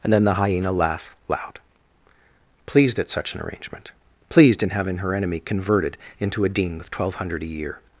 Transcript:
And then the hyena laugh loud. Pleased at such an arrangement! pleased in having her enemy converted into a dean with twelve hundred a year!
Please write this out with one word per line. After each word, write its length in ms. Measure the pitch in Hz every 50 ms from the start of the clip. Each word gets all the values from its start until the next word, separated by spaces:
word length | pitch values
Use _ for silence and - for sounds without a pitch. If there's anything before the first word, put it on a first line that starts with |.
| -
And 80 | 107
then 120 | 107 107 107
the 120 | 104 92
hyena 360 | 95 101 101 95 90 92 92
laugh 420 | 95 90 82 80 80 85 - - - _ _
loud. 320 | - 78 - - - - - _ _ _ _ _ _ _ _ _ _ _ _ _ _ _ _ _ _ _ _ _
Pleased 340 | - - 143 143 127 110 -
at 100 | 87 -
such 260 | - 85 - - -
an 60 | -
arrangement! 500 | - - - - - - - - _ - _ _ _ _ _ _ _ _
pleased 340 | - - 151 127 107 - 107
in 60 | 95
having 280 | 98 101 95 95 92
her 160 | 90 95 92 95
enemy 280 | 98 98 90 85 78
converted 560 | - - 101 95 95 98 107 98 80 73 - - - - - _
into 260 | 101 101 - 110 101
a 40 | 95
dean 280 | 98 101 92 87 82
with 120 | 80 80 -
twelve 260 | - - 92 95 -
hundred 280 | - 95 87 85 78 82
a 20 |
year! 360 | 80 80 78 76 71 73 - _ _ _ _